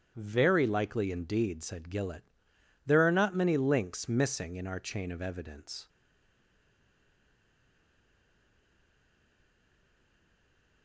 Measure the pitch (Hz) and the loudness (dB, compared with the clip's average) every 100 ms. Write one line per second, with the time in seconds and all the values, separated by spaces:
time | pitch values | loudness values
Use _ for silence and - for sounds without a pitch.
0 | _ 117 104 113 156 185 123 104 104 117 | _ -12 -2 4 4 4 4 2 0 -2
1 | 98 87 85 107 110 80 - 87 82 98 | -2 -2 -2 0 0 -2 -8 -10 -8 -6
2 | 95 78 _ _ _ _ _ _ - 151 | -6 -8 _ _ _ _ _ _ 2 6
3 | 165 180 202 185 180 151 135 139 92 - | 6 4 2 2 2 2 4 2 0 -8
4 | - 120 135 - 82 92 92 92 - 107 | -2 0 0 -2 -8 -8 -6 -8 -6 -6
5 | 92 85 92 90 78 73 - - - _ | -6 -6 -6 -6 -12 -14 -14 -14 -14 _
6 | _ _ _ _ _ _ _ _ _ _ | _ _ _ _ _ _ _ _ _ _
7 | _ _ _ _ _ _ _ _ _ _ | _ _ _ _ _ _ _ _ _ _
8 | _ _ _ _ _ _ _ _ _ _ | _ _ _ _ _ _ _ _ _ _
9 | _ _ _ _ _ _ _ _ _ _ | _ _ _ _ _ _ _ _ _ _
10 | _ _ _ _ _ _ _ _ | _ _ _ _ _ _ _ _